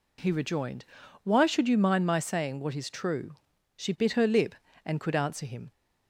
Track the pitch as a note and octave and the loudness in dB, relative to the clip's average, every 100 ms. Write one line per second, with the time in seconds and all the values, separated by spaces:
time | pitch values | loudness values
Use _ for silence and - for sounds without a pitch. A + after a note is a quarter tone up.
0 | _ - F#3 D#3+ C#3 E3 B2+ C3 - - | _ -4 -2 -2 -2 -4 -4 -10 -16 -20
1 | - - G3 A3+ D#4+ - A#3+ A#3 F#3+ F#3+ | -20 -10 2 4 4 2 2 4 4 4
2 | F3 E3+ - F3 C#3+ C#3 D3 C#3+ C3 - | 2 0 0 -2 -2 -4 -4 -6 -8 -6
3 | F3+ C#3+ - D3 _ _ _ _ - F3+ | -4 -4 -6 -16 _ _ _ _ -6 0
4 | A3+ - A3 A3 D3+ - _ _ - D#3 | 0 2 4 4 2 -6 _ _ -6 -4
5 | - D#3 D3 D3+ C3+ A#2+ A#2+ _ _ _ | 0 0 -2 -6 -10 -12 -14 _ _ _